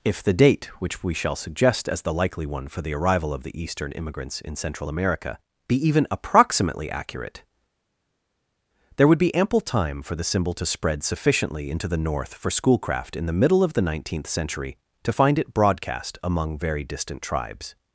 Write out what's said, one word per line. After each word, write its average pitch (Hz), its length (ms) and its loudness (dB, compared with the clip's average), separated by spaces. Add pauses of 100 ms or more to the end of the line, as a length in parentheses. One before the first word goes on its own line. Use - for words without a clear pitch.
If - 200 -2
the 101 100 2
date 131 460 4
which - 240 -6
we 90 100 0
shall 73 220 -2
suggest - 520 0
as 87 140 -4
the 82 120 -4
likely 85 340 -2
one 71 200 -8
for 85 140 -8
the 76 120 -4
arrival 80 420 0
of 67 80 -10
the - 180 -10
Eastern 76 300 -6
immigrants 71 500 -8
in 76 140 -10
Central 73 340 -6
America 78 500 -2 (300)
be 123 80 2 (100)
even 151 240 4
approximately 95 800 2
accurate, - 540 -10 (1500)
there 143 140 8
would 160 100 8
be 175 160 2
ample 202 240 2
time 76 440 0
for - 120 -6
the 82 80 -4
symbol 87 320 0
to 90 100 -4
spread 78 380 -2
sufficiently 76 680 0
into 85 180 -2
the 85 80 0
north 76 380 -2
for - 160 -4
Schoolcraft - 680 0
in 82 100 -4
the 82 60 -2
middle 175 320 4
of 156 80 -2
the 120 80 2
nineteenth 78 480 -2
century 71 480 -6 (260)
to - 80 0
find 139 300 4
it - 160 -6
broadcast 98 680 0
among 80 360 0
very 78 260 -4
distant 69 380 -8
tribes. 55 520 -6 (200)